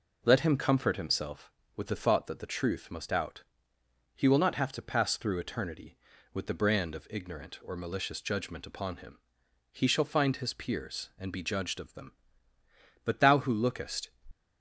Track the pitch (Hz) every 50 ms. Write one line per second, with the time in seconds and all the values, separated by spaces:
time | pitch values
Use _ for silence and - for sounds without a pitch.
0 | _ _ _ _ _ 117 127 135 - 165 147 - - - 135 131 - 104 95 -
1 | 85 78 - - - 71 73 - - - _ _ _ _ _ - - - 104 -
2 | - 120 107 92 - - 78 - - - - - - 120 90 82 - - 87 82
3 | - - 92 87 78 - - - - _ _ _ _ _ _ _ _ _ _ _
4 | _ _ _ - - 131 135 143 180 180 - - 139 - - - - - - 120
5 | 107 - - - - 110 92 87 85 - - 120 101 85 78 - - 82 _ _
6 | _ _ - - _ _ _ 95 92 - 87 82 107 104 107 101 90 85 76 78
7 | - - 101 104 90 90 85 85 90 92 - - - 90 92 87 87 87 92 95
8 | - - - - - - 104 98 90 - 85 78 - - - - 98 92 85 -
9 | - - - _ _ _ _ _ _ _ _ _ _ _ _ - 131 127 - -
10 | 147 - - 156 143 139 131 - 127 - - - - - 113 78 64 - - -
11 | - - _ - 92 95 90 95 85 - 104 98 95 - - - 82 - - -
12 | - - _ _ _ _ _ _ _ _ _ _ _ _ _ _ - - _ _
13 | _ - 113 - 143 139 143 139 - 135 117 104 113 123 - - - - - -
14 | - - _ _ _ - - _ _ _ _ _